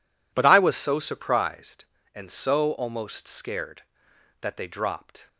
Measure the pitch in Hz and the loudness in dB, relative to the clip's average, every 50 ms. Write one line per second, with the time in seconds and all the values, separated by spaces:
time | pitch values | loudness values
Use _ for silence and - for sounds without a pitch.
0 | _ _ _ _ _ _ _ 127 123 139 170 202 190 165 - - - 151 143 151 | _ _ _ _ _ _ _ 4 8 8 8 8 8 4 2 2 0 0 0 0
1 | - - 139 - - - 127 117 95 80 78 - - - - - - _ _ _ | -2 -6 -8 -8 -2 0 0 2 2 0 -4 -10 -18 -18 -18 -20 -20 _ _ _
2 | _ _ _ 104 98 90 - - - 135 139 151 151 151 - - 127 120 117 117 | _ _ _ -16 -12 -10 -8 -4 0 0 0 2 2 -2 -2 -4 -6 -6 -4 -6
3 | 110 101 - - - - - - - 127 107 92 76 76 78 - - _ _ _ | -8 -6 -10 -12 -12 -10 -12 -10 -8 -6 -6 -6 -6 -8 -12 -20 -20 _ _ _
4 | _ _ _ _ _ _ _ _ - 104 - - 95 90 - 101 107 101 87 78 | _ _ _ _ _ _ _ _ -8 -8 -6 -6 -10 -10 -6 -4 -2 -2 -2 -6
5 | _ - _ - - _ _ | _ -20 _ -20 -20 _ _